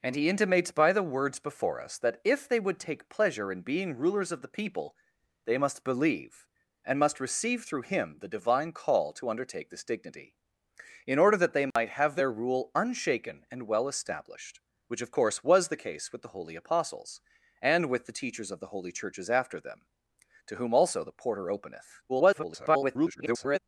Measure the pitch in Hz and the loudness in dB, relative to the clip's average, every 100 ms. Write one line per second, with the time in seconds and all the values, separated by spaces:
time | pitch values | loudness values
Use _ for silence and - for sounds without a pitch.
0 | 127 139 151 196 202 180 175 - 156 202 | -4 0 0 2 4 4 4 4 6 6
1 | 175 131 139 - - - 92 65 - - | 0 -2 -2 -4 -10 -4 -4 -2 -10 -2
2 | 120 - 202 285 - 233 196 180 - 143 | -2 0 0 0 0 0 0 -4 -6 -8
3 | - - 208 107 98 92 90 156 190 120 | -8 0 0 0 -4 -4 -4 -2 -2 0
4 | 160 202 185 151 - - 214 87 73 _ | 0 0 -2 -6 -8 -8 -6 -6 -10 _
5 | _ _ _ _ - 123 139 - 131 127 | _ _ _ _ -2 0 0 -2 -4 2
6 | 156 92 62 - _ _ _ _ - 135 | 2 0 -8 -20 _ _ _ _ -4 2
7 | 147 - 131 - 233 247 - 147 - 185 | 2 0 -6 -2 -2 -4 -4 -6 -2 -4
8 | 87 76 95 87 117 127 165 160 - 117 | -4 -10 -10 -4 2 2 0 -6 2 2
9 | 76 - 123 110 127 87 - 85 - 113 | 2 -4 -6 -4 -6 -10 -12 -14 -6 -6
10 | 87 76 69 _ _ _ _ - - - | -6 -16 -20 _ _ _ _ -20 -20 -16
11 | - 135 196 208 165 143 139 120 113 - | -2 6 6 6 2 2 0 0 -2 2
12 | 147 135 135 110 123 127 - 156 226 247 | 0 2 0 0 -2 -2 0 0 0 -2
13 | - 123 120 113 _ 127 110 107 135 - | -2 -2 -4 -14 _ -12 0 0 0 -4
14 | - 78 - - - - _ _ _ 120 | -6 -8 -10 -18 -18 -20 _ _ _ -8
15 | 120 - 110 - 147 190 170 151 110 76 | -2 2 2 2 4 4 4 -6 -6 -10
16 | - - - 95 82 82 - 170 156 - | -12 -12 -12 -12 -10 -12 -2 -2 -2 -10
17 | - - _ _ _ _ 131 170 156 123 | -14 -20 _ _ _ _ 0 2 2 -2
18 | - - 127 117 92 92 95 101 90 - | -2 -8 -8 -8 -10 -10 -10 -8 -8 -8
19 | 98 - 92 123 123 85 - - _ _ | -10 -8 0 0 0 -10 -12 -18 _ _
20 | _ _ _ _ - 104 120 120 180 - | _ _ _ _ -14 -6 2 4 4 0
21 | 78 _ 127 101 90 101 - - - - | -8 _ -6 -4 -4 -4 -6 -20 -20 -20
22 | _ 131 180 202 87 82 - 156 139 - | _ 4 4 4 -6 -6 2 4 2 0
23 | 170 - - 120 139 143 | -2 -2 -4 -2 0 -2